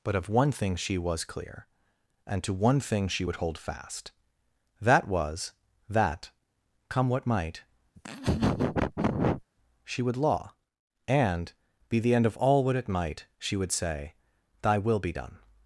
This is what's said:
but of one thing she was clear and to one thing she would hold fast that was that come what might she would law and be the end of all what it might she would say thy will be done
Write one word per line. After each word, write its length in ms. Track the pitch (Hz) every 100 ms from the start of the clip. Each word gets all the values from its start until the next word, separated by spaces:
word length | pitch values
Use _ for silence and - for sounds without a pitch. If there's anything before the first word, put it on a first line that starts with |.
but 120 | -
of 140 | 98 90
one 220 | 110 143
thing 240 | 127 98
she 220 | 87 - 92
was 260 | 87 82
clear 440 | - - - - - _ _ _ _ _
and 180 | - 98
to 100 | -
one 260 | 95 110 139
thing 280 | - 107 98
she 180 | -
would 140 | 90 -
hold 220 | 85 78
fast 540 | - - - - - _ _ _ _ _ _ _
that 280 | 104 151 -
was 440 | 90 76 80 - _ _ _ -
that 420 | 104 98 73 - _ _ _ _ _ _
come 200 | 131 127
what 180 | 127 120
might 380 | 110 82 - - _ _ - - - 262 - - - - - - - - - - - _ _ _ _
she 180 | - -
would 160 | 123 120
law 360 | 147 95 - _ _ _ _ _ -
and 460 | 143 110 85 85 _ _ _ _
be 120 | 113
the 140 | 117
end 120 | 120 117
of 100 | -
all 260 | 131 139
what 120 | 131 127
it 120 | 120
might 380 | 92 82 - - _
she 160 | - 98
would 160 | 92
say 420 | - 87 76 76 _ _ _ _ _
thy 160 | 107 104
will 220 | 107 107
be 140 | 90
done 260 | 73 64 - _ _